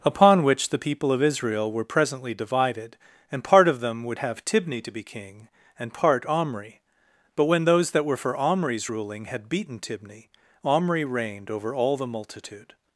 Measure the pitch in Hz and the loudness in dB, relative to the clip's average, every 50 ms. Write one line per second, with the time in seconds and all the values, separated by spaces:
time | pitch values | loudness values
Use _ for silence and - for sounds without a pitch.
0 | - 151 - - 196 202 196 185 151 139 135 - - - - - - 147 147 - | 0 -2 4 8 8 8 8 6 4 2 2 2 0 -4 -4 -4 -4 -6 -6 -2
1 | 156 139 131 127 139 151 143 - - 117 107 107 107 110 107 113 113 - - 160 | 0 0 0 2 2 0 0 0 -4 -4 -2 -2 -2 -2 -4 -6 -6 0 0 0
2 | 151 135 139 131 127 123 120 98 113 107 131 131 131 127 113 110 110 117 - _ | 0 0 -2 -10 -10 -10 -8 -8 -6 -4 0 0 0 0 -2 -8 -14 -16 -20 _
3 | _ _ _ _ _ _ - 131 - - 190 196 185 170 143 120 123 120 113 117 | _ _ _ _ _ _ -10 -10 2 8 8 10 10 8 4 2 -4 -4 -4 -6
4 | 117 120 117 - - 123 113 - _ - - 220 185 160 127 113 110 120 104 110 | -8 -8 -8 -6 -6 -6 -8 -6 _ 0 0 0 0 0 -8 -8 -8 -10 -12 -12
5 | 101 - - 113 101 98 98 107 110 _ _ _ _ _ _ - 123 117 - - | -14 -12 -16 -16 -16 -16 -20 -20 -20 _ _ _ _ _ _ -12 -12 -12 -4 0
6 | - 160 139 123 - 143 151 165 165 147 117 104 104 110 - _ _ _ _ _ | 2 2 2 2 0 -2 -2 -2 -2 -4 -6 -10 -12 -16 -20 _ _ _ _ _
7 | _ _ _ _ _ _ _ - 147 156 170 170 165 165 170 175 175 - - 160 | _ _ _ _ _ _ _ 0 2 4 4 2 4 4 4 4 2 2 0 0
8 | 147 151 135 - - 131 131 139 135 156 185 190 175 135 120 107 - - 113 110 | 0 0 -4 -2 -2 -6 -4 0 0 0 0 0 0 -2 -4 -4 -6 -6 -6 -6
9 | 107 104 104 107 113 104 127 120 107 110 165 190 208 151 123 104 - - 113 98 | -6 -8 -10 -12 -10 -10 -10 -12 -6 -4 -4 -4 -4 -6 -12 -12 -10 -10 -10 -10
10 | 104 101 104 110 _ _ _ _ _ _ _ _ - 143 143 160 180 175 170 160 | -12 -18 -20 -20 _ _ _ _ _ _ _ _ -2 0 2 2 2 0 0 -2
11 | 151 135 123 120 117 107 101 101 98 95 107 104 104 110 135 131 120 135 143 131 | -2 -2 -4 -4 -4 -4 -8 -12 -10 -8 -8 -6 -6 -4 -2 0 0 0 0 -2
12 | 135 123 117 110 107 - - 107 - - 104 101 110 - - _ _ _ _ | -4 -8 -8 -10 -10 -12 -16 -18 -16 -16 -18 -18 -20 -20 -20 _ _ _ _